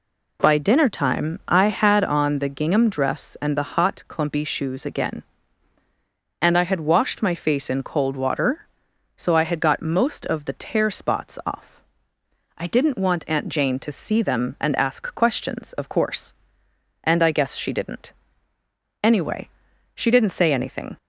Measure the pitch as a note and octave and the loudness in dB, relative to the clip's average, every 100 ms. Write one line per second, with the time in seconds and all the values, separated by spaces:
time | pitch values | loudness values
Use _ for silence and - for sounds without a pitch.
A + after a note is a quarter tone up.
0 | _ _ _ _ D#3 D3+ D3 C#4 C4+ - | _ _ _ _ 2 4 4 4 2 2
1 | C#3 - D3+ D#3+ - F3+ G#3 G#3 G#3 G#3 | 0 0 -4 -6 0 2 2 2 2 2
2 | - D3 D3 D3 C#3 C#3 D#3 G3+ A#3 F3 | 2 2 2 0 -2 -2 0 2 2 2
3 | C#3 C#3+ - - D3+ C#3+ C#3 - F3+ - | -2 -2 -10 -6 -2 -2 -2 0 0 -2
4 | - - D3 D3 D3+ - C#3 C3 C#3 - | -12 -4 -2 -2 -4 -4 -4 -4 -6 -4
5 | - - - _ _ _ _ _ _ _ | -4 -6 -14 _ _ _ _ _ _ _
6 | _ _ _ _ F3 F3 F3 F3+ D3+ F3 | _ _ _ _ 2 4 2 -2 2 2
7 | - - G3 F3 - C#3+ - C3 - D3+ | 2 -2 -2 0 0 -2 -2 -4 -2 -2
8 | C3+ C3+ C3 - F3 D#4 _ _ _ _ | 0 0 -2 0 -2 -2 _ _ _ _
9 | _ _ - D#3+ D#3+ E3 D#3+ - D#3+ E3+ | _ _ 0 2 2 0 0 0 0 0
10 | C#4 - - D#3 D3 - - A3 G#3+ - | 0 -2 -4 -4 -4 -8 -4 -2 -2 -2
11 | - G#2+ - - - - - _ _ _ | -2 -2 -4 -8 -8 -8 -14 _ _ _
12 | _ _ _ _ _ - E3+ A#3+ D4 A3 | _ _ _ _ _ -10 0 2 2 0
13 | F#3+ F3 - D#3 - D3+ C#3 C3 - - | 0 0 0 -2 0 0 0 -2 -6 -10
14 | - A3 F3+ B2 B2 C#3 D3+ - C3+ - | -2 0 2 0 -2 -2 -2 0 -2 -2
15 | - - A#3 - - G1+ - - C#3 F3+ | -12 2 2 2 -6 -8 -8 -8 -2 0
16 | D3+ - - _ _ _ _ _ _ _ | 0 -4 -10 _ _ _ _ _ _ _
17 | - E3 E3 D#3 C3+ - - A#2 F#2+ - | 0 2 4 2 -2 -2 -4 -4 -6 -10
18 | - _ _ _ _ _ _ _ _ _ | -14 _ _ _ _ _ _ _ _ _
19 | A3+ A3 D3+ - - _ _ _ _ - | 2 2 0 -6 -10 _ _ _ _ -2
20 | A#3 B3 A3 - E3 C3 - - - - | 4 4 4 2 2 2 -2 -8 -10 -12